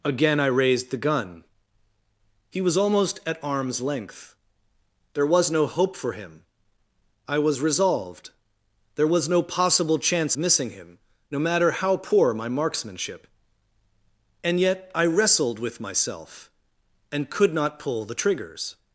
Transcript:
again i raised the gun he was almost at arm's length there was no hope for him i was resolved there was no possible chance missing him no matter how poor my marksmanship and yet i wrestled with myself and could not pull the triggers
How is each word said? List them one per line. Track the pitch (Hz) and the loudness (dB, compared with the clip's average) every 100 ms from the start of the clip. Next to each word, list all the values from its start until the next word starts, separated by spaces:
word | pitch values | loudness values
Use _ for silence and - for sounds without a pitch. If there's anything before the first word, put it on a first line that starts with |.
again | 147 131 156 147 | -4 2 2 4
i | 139 | 2
raised | 127 131 123 123 | 2 2 2 -2
the | 123 | -4
gun | 147 147 92 85 _ _ _ _ _ _ _ _ _ _ _ | -2 -2 -4 -14 _ _ _ _ _ _ _ _ _ _ _
he | 185 | -2
was | 180 | 0
almost | 165 208 208 185 - | 2 2 4 2 -2
at | 160 160 | -6 -6
arm's | 147 139 131 117 | -4 -2 -2 -4
length | 131 139 95 - - _ _ _ _ _ _ _ _ | -4 -4 -8 -16 -20 _ _ _ _ _ _ _ _
there | 143 147 | 0 4
was | 175 156 | 4 4
no | 156 139 | 2 0
hope | 151 185 | 2 0
for | - 123 | 0 -6
him | 98 92 80 _ _ _ _ _ _ _ _ - | -6 -14 -20 _ _ _ _ _ _ _ _ -4
i | 147 | 0
was | 151 135 | 0 0
resolved | 156 147 190 139 92 87 - _ _ _ _ _ _ | 0 2 2 0 -4 -14 -20 _ _ _ _ _ _
there | - | 0
was | 156 175 147 | 2 2 2
no | 175 | 0
possible | - - 180 175 160 156 | 0 0 2 2 2 0
chance | - 175 151 139 | 0 0 0 -2
missing | 170 - 123 | 2 0 0
him | 98 87 87 _ _ _ | -10 -20 -20 _ _ _
no | 143 | -4
matter | 165 170 170 | 0 2 2
how | - 190 190 | 2 0 -2
poor | - 208 139 | 2 4 4
my | 110 117 | 0 -4
marksmanship | 127 156 - 107 92 - 90 _ _ _ _ _ _ _ _ _ _ _ _ | -2 -2 -4 -8 -10 -10 -10 _ _ _ _ _ _ _ _ _ _ _ _
and | 175 175 | -2 2
yet | 185 190 - | 0 0 -4
i | 160 165 | 0 2
wrestled | 165 214 - 131 110 | 4 4 2 2 -2
with | 117 - | -8 -8
myself | 101 92 - 87 80 - - _ _ _ _ _ _ | -6 -4 -4 -6 -16 -20 -20 _ _ _ _ _ _
and | 147 143 | -6 -4
could | - 196 | 2 2
not | 156 147 - | 2 -2 -4
pull | 143 117 | -6 -4
the | 104 | -6
triggers | 117 202 156 85 82 - - _ | -2 -2 -2 -6 -12 -12 -14 _